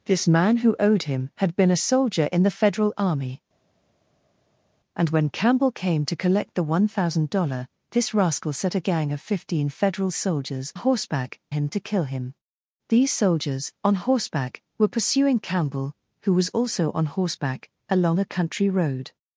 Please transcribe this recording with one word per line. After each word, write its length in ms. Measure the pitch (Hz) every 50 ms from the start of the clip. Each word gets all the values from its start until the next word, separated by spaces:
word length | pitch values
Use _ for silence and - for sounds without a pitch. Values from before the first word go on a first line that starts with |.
| _
This 220 | - 190 175 -
man 300 | 175 160 165 175 208 233
who 180 | 233 226 233 - -
owed 240 | 208 208 214 185 -
him 260 | 147 135 131 127 135 _
had 200 | - 196 175 170
been 140 | - 190 180
a 80 | 180
soldier 500 | 170 - - 262 262 269 233 - 170 151 -
in 100 | - 175
the 160 | 185 196 -
Federal 340 | - 220 208 185 214 214 208 -
army, 420 | - 202 185 160 139 135 127 131 - _ _ _ _ _ _ _ _ _ _ _ _ _ _ _ _ _ _ _ _ _ _ _ _ _ _ _ _ _ _ _
and 140 | - 175 151
when 220 | 160 156 151 143
Campbell 420 | - - 202 233 254 247 277 262
came 320 | - - 185 185 165 151 147
to 120 | - 175
collect 400 | - - 180 185 202 220 _ _
the 80 | 185 165
one 240 | 147 160 180 208 208
thousand 420 | - 208 180 170 151 165 156 143
dollar 380 | - 196 175 139 135 127 127 _ _ _ _ _
this 220 | - 240 233 - -
rascal 380 | 214 190 165 151 - - 156
set 220 | 143 - - 185 -
a 60 | 190
gang 320 | - - 175 160 151 143
of 80 | 147 139
fifteen 500 | - - 208 175 - - 180 151 143 143
Federal 400 | - - 202 196 180 - 196 185
soldiers 640 | - - - 196 165 143 135 - 139 131 131 -
horseback 680 | - 175 - 262 262 208 - _ - 135 127 - - _ _ _
him 200 | 143 151 147 143
to 120 | - 202
kill 240 | _ - 208 196 156
him. 300 | 131 131 131 127 127 - _ _ _ _ _ _ _ _ _ _ _
These 220 | 226 233 262 269
soldiers, 600 | - - 214 190 170 151 - 147 135 135 135 - _ _
on 120 | - 196 202
horseback, 680 | 185 180 240 262 240 - - - 147 131 127 - - _ _ _ _
were 100 | 214 202
pursuing 500 | - 240 - - - 277 277 277 262 214
Campbell, 560 | - - 175 185 156 139 131 135 135 139 - _ _ _ _ _
who 120 | _ 202 180
was 140 | 180 180 -
also 420 | - 233 247 226 - - 170 151
on 140 | - 170 160
horseback, 640 | 147 - 196 185 170 - _ 143 135 131 - - _ _ _ _ -
along 300 | 190 185 175 170 165 185
a 60 | 196
country 420 | _ - 180 180 160 - - 202 202
road. 440 | 185 190 170 147 131 127 131 - _ _ _ _ _